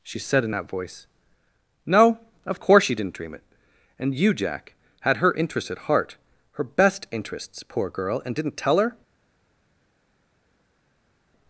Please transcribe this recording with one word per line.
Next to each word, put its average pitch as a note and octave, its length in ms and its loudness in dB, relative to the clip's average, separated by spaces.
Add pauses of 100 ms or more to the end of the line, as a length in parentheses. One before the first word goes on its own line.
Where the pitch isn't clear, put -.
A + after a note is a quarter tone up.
She - 160 -12
said C3+ 240 0
in A2 80 -4
that G2 180 -6
voice: - 380 -10 (800)
"No; A3 340 6 (260)
of - 140 -6
course G3 260 6
she A#2+ 120 -2
didn't G#2 200 -6
dream D#2+ 200 -10
it." - 80 -18 (560)
"And C3+ 160 -2
you, F3+ 200 2
Jack, F2+ 400 -6 (260)
had B2+ 180 0
her F3 160 2
interest - 360 -6
at F#2 80 -8
heart - 380 -2 (360)
her C#3+ 120 -6
best F#3 460 0
interests, - 520 -10
poor G2 280 -6
girl, F#2+ 340 -6
and B2 100 -6
didn't D3+ 220 -6
tell D3 220 0
her?" A#3 180 -2 (2500)